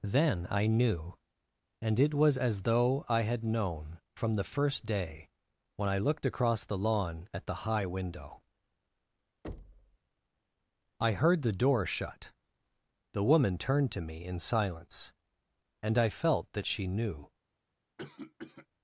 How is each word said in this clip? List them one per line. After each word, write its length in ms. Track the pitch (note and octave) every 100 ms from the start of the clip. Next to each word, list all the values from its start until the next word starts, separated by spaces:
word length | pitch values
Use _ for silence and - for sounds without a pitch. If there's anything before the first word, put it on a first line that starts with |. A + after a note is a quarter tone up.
Then 460 | G2+ B2+ D#3+ F2+ F2
I 180 | G2+ A2
knew. 500 | A2+ A#2+ E2+ D#2+ - _ _ _ _ _ _
And 180 | A2+ A2
it 140 | D3+
was 240 | D3 D3+ C3
as 260 | B2+ G2+
though 420 | F#2+ A#2 B2 C3+ -
I 140 | A2+
had 240 | A2 A#2+
known 540 | A2+ A2+ G2 D#2 D2+ E2 _
from 200 | - A2+
the 80 | G#2+
first 420 | G2 - C#3+ -
day 440 | - G2+ E2+ D2+ - _ _ _ _
when 140 | - G2+
I 100 | G2
looked 280 | A2+ D#3
across 400 | C3 - A#2+ A2+
the 120 | - F#2+
lawn 500 | G#2+ G#2+ F2+ E2 F2
at 140 | - -
the 220 | F2+ A2+
high 160 | A2
window. 580 | F#2+ F#2 F#2 D2+ C#2+ - _ _ _ _ _ _ _ _ _ _ - - - - _ _ _ _ _ _ _ _ _ _ _ _
I 140 | A2+
heard 280 | F#2 D#3 F3
the 100 | B2
door 340 | F#2+ C3 B2 F2
shut. 460 | - E2 - - _ _ _ _ _ _ _ _
The 100 | G2+
woman 340 | G#2+ D#3+ G#2+ F2+
turned 320 | - C#3+ C#3
to 80 | G2
me 240 | D#2+ D#2+
in 140 | F2+ F2+
silence, 760 | - A2+ G2+ D#2 - - - _ _ _ _ _ _ _
and 160 | G#2+ A2
I 120 | A2+
felt 420 | - - G#2 -
that 140 | - F#2+
she 200 | - F#2+
knew. 440 | G2 A2+ D2 C#2 _ _ _ _ _ _ - - - - _ - - - _